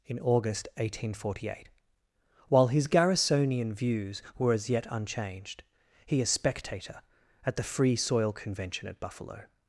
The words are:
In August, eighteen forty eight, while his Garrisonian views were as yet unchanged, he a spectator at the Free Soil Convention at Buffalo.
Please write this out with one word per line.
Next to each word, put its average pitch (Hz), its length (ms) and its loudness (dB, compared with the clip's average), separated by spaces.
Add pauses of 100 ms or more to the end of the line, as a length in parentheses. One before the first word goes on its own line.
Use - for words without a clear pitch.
In 123 140 -8
August, 117 480 2 (100)
eighteen 110 360 -4
forty 104 260 -6
eight, 101 300 -10 (800)
while 131 200 6
his 139 200 2
Garrisonian 143 880 4
views 104 480 -2 (160)
were 123 160 4
as 107 160 0
yet 117 200 0
unchanged, 101 720 -6 (420)
he 139 160 2
a 113 40 0
spectator - 760 -4 (440)
at 127 120 0
the - 60 -2
Free 127 340 2
Soil 110 340 0
Convention 98 560 -8
at 95 120 -12
Buffalo. - 460 -12 (220)